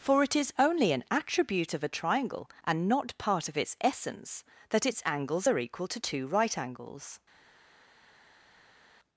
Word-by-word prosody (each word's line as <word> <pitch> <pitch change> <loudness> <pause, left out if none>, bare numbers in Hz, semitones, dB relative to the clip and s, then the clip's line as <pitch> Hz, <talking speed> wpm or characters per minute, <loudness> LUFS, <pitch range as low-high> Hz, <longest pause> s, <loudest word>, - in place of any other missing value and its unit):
For 275 +1 +5
it 285 - +1
is 290 -3 +2
only 270 - +5
an 125 -3 -2
attribute 230 - +1
of 160 -2 -4
a 150 - -1
triangle 230 +7 -1
and 165 +2 0
not 260 +6 +1
part - - 0
of - - -12
its - - -1
essence - - -2 0.2
that 220 +4 +2
its 240 -3 -1
angles 150 +5 0
are - - +5
equal 125 +9 -4
to 240 - -5
two 145 - -3
right 215 +8 +2
angles. 125 +3 -10
195 Hz, 155 wpm, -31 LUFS, -, 0.2 s, For